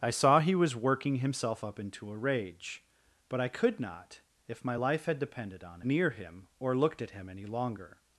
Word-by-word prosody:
I 115 - +1
saw 140 +5 +8
he 180 +4 +3
was 170 -7 +4
working 135 +3 +1
himself 125 -4 -2
up 105 0 -8
into 105 +1 -10
a 105 - -10
rage; 110 -9 -3 0.5
but 130 - -2
I 125 - +1
could 230 - +1
not, - - -9 0.3
if 115 +1 -11
my 125 -1 -1
life 135 +6 0
had 165 -4 0
depended 105 -10 -7
on 85 -1 -16
near 155 +6 +3
him 95 -5 -14
or 130 -1 +1
looked 150 -3 +2
at 115 - -8
him 95 -1 -13
any 95 +2 -13
longer. 110 -5 -6
125 Hz, 205 wpm, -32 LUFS, 105-140 Hz, 0.5 s, saw